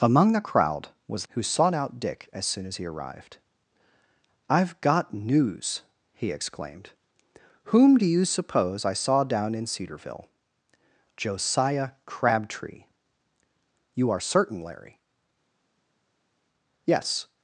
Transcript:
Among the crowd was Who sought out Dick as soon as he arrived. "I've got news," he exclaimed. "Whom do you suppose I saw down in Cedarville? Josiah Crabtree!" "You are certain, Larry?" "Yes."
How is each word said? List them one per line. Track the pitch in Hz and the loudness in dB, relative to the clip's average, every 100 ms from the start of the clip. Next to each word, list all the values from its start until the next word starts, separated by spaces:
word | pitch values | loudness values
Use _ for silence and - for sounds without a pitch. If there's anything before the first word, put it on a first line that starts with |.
Among | 120 131 208 | 6 6 6
the | 220 | 2
crowd | 214 - 78 73 - _ - | 2 2 2 -2 -10 _ -10
was | 107 - | -8 -6
Who | - | -6
sought | 107 - 175 | -4 2 2
out | 160 139 120 | 2 -6 -6
Dick | 110 - - | -6 -6 -12
as | 98 - | -8 -8
soon | - | -8
as | 95 92 | -10 -8
he | 87 | -8
arrived. | 78 67 67 - - _ _ _ _ _ _ _ _ _ _ - | -8 -10 -12 -20 -20 _ _ _ _ _ _ _ _ _ _ 0
"I've | 156 185 - | 0 0 -2
got | - 165 - | 0 0 -2
news," | 107 107 147 123 85 - - _ _ _ | -8 0 2 2 -4 -8 -10 _ _ _
he | _ 107 | _ -6
exclaimed. | 73 - - 73 78 - _ _ _ _ - _ _ | -6 -8 -10 -12 -12 -20 _ _ _ _ -20 _ _
"Whom | - 220 277 262 | 2 6 8 8
do | |
you | 185 170 | 6 2
suppose | 185 - - 123 90 101 | 0 -2 0 0 0 -2
I | 98 | -4
saw | 95 - 135 | -2 0 2
down | 135 113 107 | 2 0 -2
in | 110 113 | -4 -6
Cedarville? | - 90 76 - - - _ _ _ _ _ _ _ _ - | -8 -10 -10 -14 -14 -18 _ _ _ _ _ _ _ _ -8
Josiah | 110 98 - - 131 143 131 _ | -6 -4 -2 0 0 0 -4 _
Crabtree!" | - - 123 113 107 - - - _ _ _ _ _ _ _ _ _ _ _ | -16 0 2 2 -2 -10 -12 -14 _ _ _ _ _ _ _ _ _ _ _
"You | - 123 | -2 0
are | 92 | 0
certain, | - 185 202 92 | 2 0 0 -6
Larry?" | 82 50 50 _ _ _ _ _ _ _ _ _ _ _ _ _ _ _ _ _ _ _ - | -10 -14 -18 _ _ _ _ _ _ _ _ _ _ _ _ _ _ _ _ _ _ _ 0
"Yes." | 165 - - - _ | 0 0 -6 -8 _